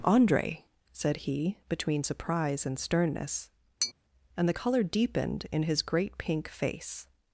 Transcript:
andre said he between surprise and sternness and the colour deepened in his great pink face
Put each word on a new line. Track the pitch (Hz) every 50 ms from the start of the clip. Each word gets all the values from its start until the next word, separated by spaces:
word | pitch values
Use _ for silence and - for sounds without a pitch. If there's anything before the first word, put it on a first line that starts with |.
| -
andre | 170 196 254 247 196 139 - - - 160 - _ _ _ _ _ _
said | - - - 151 147
he | - - 143 139 143 151 180 208 _ _ -
between | 165 - - 160 151 147
surprise | 143 - 147 - - - 165 170 160 147 143 139 -
and | 135 131 -
sternness | - - - 170 175 160 - - - 143 - - - - _ _ _ _ _ _ - - - _ _ _ _ _ _ _ -
and | - 175
the | 170
colour | 170 - - 247 254 254 208
deepened | 170 - 214 233 254 - 143 135 - - - - -
in | - 151
his | 156 165 156 151 -
great | - - 170 196 208 -
pink | - - - 160 156 151 -
face | - - - - - - - - - - - _ _ _ _ _